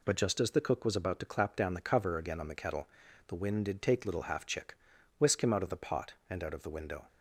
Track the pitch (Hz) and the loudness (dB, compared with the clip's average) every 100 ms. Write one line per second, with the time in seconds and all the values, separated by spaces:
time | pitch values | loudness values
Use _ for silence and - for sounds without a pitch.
0 | - 98 98 - 117 151 - 127 117 101 | 0 2 2 2 2 2 2 0 2 0
1 | 95 90 - - 101 - 95 87 - 131 | -2 -2 -4 0 0 2 0 -2 2 2
2 | 98 82 82 82 78 78 - 76 71 - | 2 -2 -4 -6 -6 -6 -4 -6 -8 -20
3 | - - - 87 101 107 101 98 - 123 | -20 -20 -10 -4 0 0 0 0 2 2
4 | - 85 - 78 - - - - _ - | 2 -4 -2 -4 -4 -6 -8 -20 _ -20
5 | _ _ 147 - 127 104 92 90 - 69 | _ _ 4 4 4 2 0 -6 -4 -4
6 | - - _ 90 80 78 82 78 78 73 | -4 -16 _ -6 -4 -6 -6 -8 -8 -10
7 | - _ | -12 _